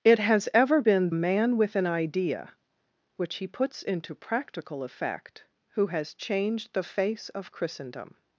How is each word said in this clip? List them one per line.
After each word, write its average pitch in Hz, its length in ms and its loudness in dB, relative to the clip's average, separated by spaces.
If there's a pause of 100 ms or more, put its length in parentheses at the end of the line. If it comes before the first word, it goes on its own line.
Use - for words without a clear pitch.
It 226 140 10
has 214 340 2
ever 262 300 4
been 196 340 4
man 196 440 2
with 214 180 0
an 185 140 0
idea, 165 600 -2 (680)
which 175 200 -6
he 185 120 -8
puts - 340 -6
into 170 320 -6
practical 165 720 -6
effect, - 600 -10 (260)
who 202 180 0
has 156 260 -6
changed 208 600 -4
the 185 100 -2
face 208 460 -4
of 196 200 -12
Christendom. - 640 -10 (240)